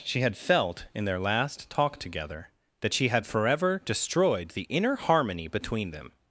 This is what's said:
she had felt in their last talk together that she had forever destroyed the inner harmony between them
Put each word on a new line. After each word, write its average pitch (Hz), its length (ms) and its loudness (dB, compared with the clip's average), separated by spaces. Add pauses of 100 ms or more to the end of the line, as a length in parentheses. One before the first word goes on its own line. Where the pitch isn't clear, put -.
she - 180 -2
had 120 160 2
felt 123 560 2
in 104 120 -4
their 92 140 0
last 110 500 -2
talk 147 280 0
together 80 520 -8 (320)
that 107 120 0
she 131 160 2
had 113 160 2
forever 151 600 2
destroyed 110 640 0
the - 180 -6
inner 220 260 0
harmony 107 520 2
between 107 440 -4
them 71 200 -14 (180)